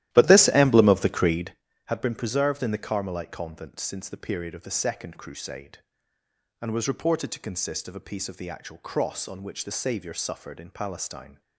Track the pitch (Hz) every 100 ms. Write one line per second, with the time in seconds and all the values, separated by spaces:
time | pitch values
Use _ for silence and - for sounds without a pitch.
0 | _ - 117 196 - 139 139 117 107 92
1 | 98 - 90 82 87 - _ _ - 113
2 | 120 113 113 131 139 139 117 107 - 107
3 | 98 87 82 - 82 80 78 - - 98
4 | - - - 95 85 85 - - 123 -
5 | 87 - 71 69 - 67 71 - _ _
6 | _ _ _ _ _ _ 113 113 113 -
7 | 165 160 120 - 110 90 - 80 - 92
8 | - 98 - 90 87 80 - 82 - 151
9 | 120 - - 95 98 - - - 131 110
10 | 85 - - - - 73 87 - 101 90
11 | - 73 67 71 _